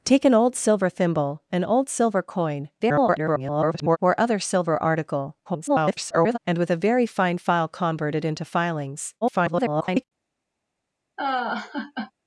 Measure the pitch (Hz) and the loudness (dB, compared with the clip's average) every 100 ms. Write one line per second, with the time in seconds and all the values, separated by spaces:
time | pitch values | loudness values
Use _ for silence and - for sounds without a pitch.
0 | - 269 277 220 240 - - 208 185 - | 4 4 6 6 4 2 2 2 2 0
1 | 175 160 139 156 _ 180 180 240 269 - | 0 2 -2 -6 _ -4 2 0 0 0
2 | 233 196 - 185 160 143 143 _ 220 147 | 2 0 -2 -2 -2 -2 -8 _ 0 2
3 | 151 165 156 147 135 147 156 160 160 165 | 2 2 0 0 0 0 0 0 0 2
4 | 185 - 233 208 - 185 170 156 160 160 | 2 2 0 0 0 -2 0 0 0 0
5 | 151 147 139 - - 165 214 160 156 - | -2 -6 -6 -12 -10 -8 0 2 2 -2
6 | - 165 170 240 - 170 175 170 196 247 | -2 2 2 0 -2 -2 0 0 0 0
7 | 233 - 185 175 - 170 160 - 170 160 | 0 0 -2 -2 0 0 -2 -2 -4 -2
8 | 151 156 156 156 156 175 170 160 139 143 | -2 -2 -4 -6 -4 -4 -2 -4 -8 -10
9 | - _ 240 - 170 170 247 151 - 180 | -14 _ -2 0 0 0 0 -2 0 -2
10 | _ _ _ _ _ _ _ _ _ _ | _ _ _ _ _ _ _ _ _ _
11 | _ - 285 254 240 214 - - - - | _ -6 -4 -2 -2 -6 -8 -10 -8 -10
12 | 214 _ | -12 _